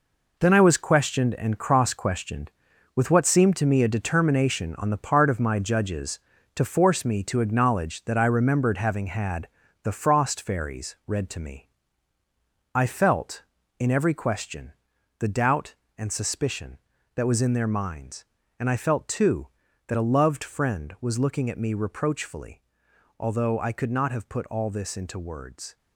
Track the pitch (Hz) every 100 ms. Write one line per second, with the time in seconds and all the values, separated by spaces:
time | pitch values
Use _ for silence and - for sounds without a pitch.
0 | _ _ _ _ 175 196 185 156 - 151
1 | - - 123 - 110 107 - 135 120 -
2 | 101 92 - 73 73 _ _ _ _ -
3 | 127 170 - 175 185 180 143 135 117 113
4 | - 165 160 135 135 - 82 76 104 104
5 | - 147 147 120 117 107 98 113 98 80
6 | 69 - _ _ _ - 127 - 185 -
7 | 123 104 95 123 110 117 123 104 82 -
8 | - 113 117 120 123 143 123 95 113 104
9 | 95 113 101 85 - _ _ _ 110 -
10 | 151 151 139 - - 90 76 65 - -
11 | - 104 95 90 76 67 _ _ _ _
12 | _ _ _ _ _ _ _ 127 127 -
13 | 196 95 - - _ _ _ _ 123 131
14 | 165 151 123 101 - 76 65 _ _ _
15 | _ _ 113 110 120 147 - _ _ -
16 | 107 - 107 - 139 - 67 69 _ _
17 | _ - 120 113 127 120 113 107 95 76
18 | 65 - _ _ _ _ 123 123 - 147
19 | - - 208 87 69 _ _ _ - 117
20 | 117 135 156 143 - - 139 92 76 -
21 | 120 113 135 147 123 - 113 107 107 -
22 | 151 147 - 78 60 - _ _ _ _
23 | _ _ 113 110 117 113 117 - 120 127
24 | 135 123 - 127 - 110 110 101 95 -
25 | 92 95 85 76 64 62 - _ _